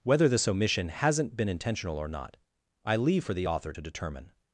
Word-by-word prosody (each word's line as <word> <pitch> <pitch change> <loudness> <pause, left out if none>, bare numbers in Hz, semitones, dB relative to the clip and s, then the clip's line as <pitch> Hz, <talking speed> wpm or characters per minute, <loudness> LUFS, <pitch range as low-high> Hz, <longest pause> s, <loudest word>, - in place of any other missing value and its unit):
Whether 145 +5 +6
this 120 -5 +3
omission 100 -3 +2
hasn't 145 - +1
been 115 -4 0
intentional 95 -3 -4
or 75 0 -5
not, 75 -4 -10 0.5
I 110 - +2
leave 165 +10 +3
for 105 - -4
the 90 0 -2
author 85 - -3
to - - -12
determine. 70 -4 -9
110 Hz, 200 wpm, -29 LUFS, 85-125 Hz, 0.5 s, Whether